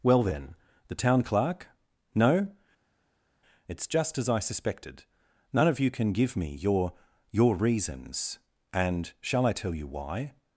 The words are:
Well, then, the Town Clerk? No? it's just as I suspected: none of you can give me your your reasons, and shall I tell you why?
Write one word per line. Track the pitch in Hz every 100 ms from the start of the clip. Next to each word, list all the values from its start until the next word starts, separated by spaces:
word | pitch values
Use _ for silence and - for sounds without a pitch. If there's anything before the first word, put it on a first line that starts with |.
Well, | 123 127
then, | 101 76 69 - _ _ _
the |
Town | - 127 127
Clerk? | 120 104 139 180 - _ _ _ _
No? | 107 117 180 196 - _ _ _ _ _ _ _ _ _ _ -
it's | 85 -
just | 156 156 -
as | 120
I | 113
suspected: | - - 110 - - 65 _ _ _ _ _
none | - 123
of | 131
you | 131
can | - 110
give | 95 127 -
me | 78 73
your | 95 98 90 - _ _ _
your | 101 120 92
reasons, | 113 117 87 67 64 - - - _ _ _
and | 95 92 87 85 _
shall | - 127 127
I |
tell | 101 98
you | 82 71
why? | 71 71 95 143 _ _